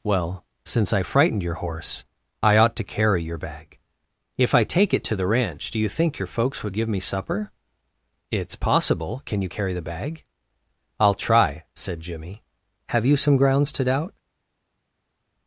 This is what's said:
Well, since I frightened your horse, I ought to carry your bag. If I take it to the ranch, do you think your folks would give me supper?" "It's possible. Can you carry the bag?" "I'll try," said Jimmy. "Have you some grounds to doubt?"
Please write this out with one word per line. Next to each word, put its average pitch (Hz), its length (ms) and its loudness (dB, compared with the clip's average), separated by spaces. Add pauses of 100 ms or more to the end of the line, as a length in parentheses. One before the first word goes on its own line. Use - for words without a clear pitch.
Well, 92 400 0 (220)
since - 280 2
I 98 100 2
frightened 117 400 2
your 85 120 -2
horse, 80 500 -6 (360)
I 107 160 4
ought 113 200 4
to 104 60 -4
carry 104 380 0
your 82 160 -6
bag. 80 400 -12 (580)
If 127 200 0
I 120 80 6
take 185 320 2
it 107 100 -2
to 110 100 -2
the 92 120 0
ranch, 98 420 -2
do - 80 -6
you 107 100 0
think 156 300 0
your 95 100 -6
folks - 360 -2
would 101 100 -4
give 110 160 -2
me 101 140 0
supper?" 190 500 -2 (800)
"It's 98 240 -2
possible. 110 680 0
Can 101 160 -2
you 92 80 -2
carry 95 260 -4
the 85 140 -6
bag?" 95 360 -8 (760)
"I'll 104 160 6
try," 90 480 2 (100)
said 85 280 -6
Jimmy. 80 420 -10 (460)
"Have 117 180 2
you 143 100 6
some 143 200 4
grounds 135 340 2
to 131 140 -2
doubt?" 139 280 -2 (1300)